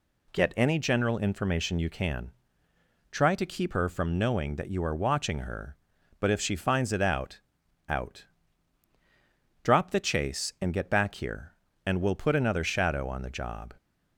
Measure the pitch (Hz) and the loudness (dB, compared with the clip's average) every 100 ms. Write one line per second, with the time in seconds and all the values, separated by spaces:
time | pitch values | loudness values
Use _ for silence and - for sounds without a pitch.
0 | _ _ _ - 87 - 127 160 127 120 | _ _ _ 0 2 4 2 2 2 2
1 | 120 117 101 98 98 85 - 85 82 - | 2 2 0 0 0 0 0 0 -2 -2
2 | 90 64 62 _ _ _ _ _ _ _ | -2 -2 -8 _ _ _ _ _ _ _
3 | _ - 147 185 175 - 180 95 87 - | _ 0 2 2 -4 -4 -2 0 0 0
4 | 85 87 117 113 73 73 - 92 82 78 | 0 2 0 0 -2 -6 -4 -2 -2 -2
5 | 110 147 - 76 64 55 55 - _ _ | 0 0 -2 -4 -6 -10 -12 -18 _ _
6 | _ _ 101 104 - 101 - 131 117 101 | _ _ 0 2 0 -2 0 2 0 2
7 | 98 69 65 - _ _ _ _ - 71 | 2 2 -4 -12 _ _ _ _ -4 -4
8 | 62 - - _ _ _ _ _ _ _ | -4 -12 -20 _ _ _ _ _ _ _
9 | _ _ _ _ _ _ - 139 185 196 | _ _ _ _ _ _ 4 4 4 -2
10 | - 85 69 - - _ 90 90 - 104 | 0 0 0 -4 -8 _ -2 -2 2 2
11 | 101 - 64 53 - _ _ _ - 92 | 2 -4 -8 -8 -12 _ _ _ -2 0
12 | 98 92 151 147 120 90 80 - 90 71 | 0 0 2 2 2 0 0 2 0 0
13 | 65 65 64 - 60 55 58 - _ _ | -4 -6 -8 -6 -8 -8 -14 -18 _ _
14 | _ | _